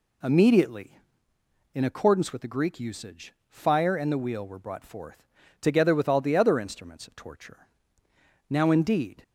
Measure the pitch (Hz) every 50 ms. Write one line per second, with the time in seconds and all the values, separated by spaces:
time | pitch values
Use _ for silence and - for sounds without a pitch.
0 | _ _ _ _ - 127 139 165 202 247 240 196 139 117 120 104 95 - _ _
1 | _ _ _ _ _ _ _ _ _ _ _ _ _ _ _ 135 131 127 _ -
2 | - 208 202 185 170 - - 123 - 120 113 131 151 180 - - 120 117 104 -
3 | - 98 85 82 - - _ _ _ _ _ - - 160 151 156 165 180 190 160
4 | 147 147 147 139 123 123 117 107 101 95 95 98 98 107 95 - - - - 104
5 | 82 80 - _ _ _ _ _ _ _ _ _ - 156 143 156 160 170 165 147
6 | 139 - 139 139 135 143 147 175 226 226 165 127 101 98 - - 92 85 82 -
7 | - - _ - - 87 73 _ - - - _ _ _ _ _ _ _ _ _
8 | _ _ _ _ _ _ _ _ _ _ 135 147 156 160 160 160 160 220 220 180
9 | 123 95 98 - _ _